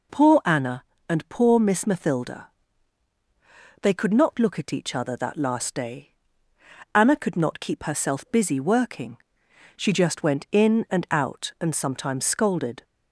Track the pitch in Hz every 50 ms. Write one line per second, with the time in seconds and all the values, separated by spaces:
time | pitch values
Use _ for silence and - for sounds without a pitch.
0 | _ _ - - 294 311 311 285 _ 180 160 147 131 127 123 127 _ _ _ _
1 | _ - 170 160 - _ - - 240 240 233 233 220 202 190 175 - 220 190 175
2 | - 165 135 123 123 127 - - - _ _ _ _ _ _ _ _ _ _ _
3 | _ _ _ _ _ _ _ _ _ _ _ - - - _ _ - 202 185 -
4 | - 196 202 240 320 - _ - 233 202 - - 143 - - 135 - - - 131
5 | 123 - 123 117 127 123 - 160 143 127 123 117 - - _ - 123 117 120 139
6 | 143 _ _ _ _ _ _ _ _ _ _ _ _ - - - - _ _ 208
7 | 214 254 302 - - 202 170 175 160 147 - - - - 156 _ - 165 147 -
8 | - 156 139 135 - _ - 233 208 - 147 135 131 160 220 247 240 - - -
9 | 131 117 120 _ _ _ _ _ _ _ _ _ - - _ - - 214 180 -
10 | 180 156 - - - 156 139 143 - _ - 208 214 220 220 226 - _ - 180
11 | 170 _ - 151 135 - - _ - - _ _ 175 165 147 - - 139 131 -
12 | - 143 131 135 - - - - 226 208 185 160 135 120 117 - _ _ _ _
13 | _ _